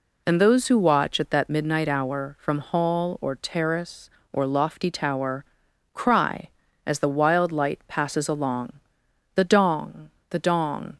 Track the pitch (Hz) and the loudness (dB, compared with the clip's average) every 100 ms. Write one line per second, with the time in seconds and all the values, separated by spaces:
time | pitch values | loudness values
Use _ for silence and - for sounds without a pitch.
0 | _ _ - 170 208 254 - 240 170 147 | _ _ 0 4 6 4 4 4 4 4
1 | 151 - 147 147 139 151 156 156 151 139 | 2 -4 0 0 0 -2 0 -2 0 -2
2 | 131 139 139 143 - 147 - 170 170 170 | -2 -6 -8 -8 -4 -4 -2 0 0 0
3 | 175 180 135 131 - 170 160 165 175 - | -2 -4 -6 -6 -6 -4 -2 -2 -6 -16
4 | - _ _ - 135 139 156 - 180 - | -20 _ _ -4 0 0 -2 -2 -6 -2
5 | 147 135 131 135 - _ _ _ _ - | -4 -2 -4 -6 -10 _ _ _ _ -2
6 | - 220 - - - _ _ _ - 147 | 2 2 2 -4 -14 _ _ _ -6 -2
7 | 147 139 151 175 175 156 143 - _ - | 0 2 2 4 0 0 -2 -4 _ -4
8 | 147 156 147 147 139 123 120 - _ _ | -2 -2 -2 -2 -2 -4 -6 -14 _ _
9 | _ _ _ - 185 208 185 156 - 156 | _ _ _ -2 4 4 4 0 -6 -16
10 | 156 _ _ 170 175 175 156 143 - | -20 _ _ -4 0 0 -2 -6 -10